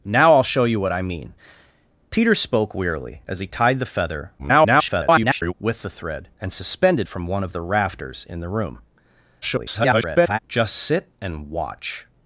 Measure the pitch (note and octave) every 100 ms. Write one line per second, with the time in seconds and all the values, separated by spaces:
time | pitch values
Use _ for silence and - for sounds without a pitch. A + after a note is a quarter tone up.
0 | G2+ A#2 D#3+ D3 - C3+ A#2+ A2 F#2+ F2+
1 | F#2 E2+ A#1 - - - _ _ _ _
2 | _ - A#3 G#3 - A2+ G#2 G2+ F#2 D#2
3 | B1 - - F#2 F#2+ - A#2+ C3 B2 -
4 | E2 D2+ C#2+ _ C#2 D3 D#3 C#3 - F#2
5 | D#2 E3 A2+ - F2 - G#2+ A2 G2+ -
6 | E2+ D2 E2 _ G2+ - - - F#3 D#3
7 | F#2 F#2 F2 G2 F#2 F2 E2+ G#2 F#2+ -
8 | C2+ B1+ - F2 E2+ G#2+ F2+ A#1 _ _
9 | _ _ _ _ - - - - - -
10 | E2+ D#2 E3+ G#2+ _ A#2+ A2+ - - E3
11 | - _ F#2+ D#2 D2 D#2+ C#2+ - - -
12 | - _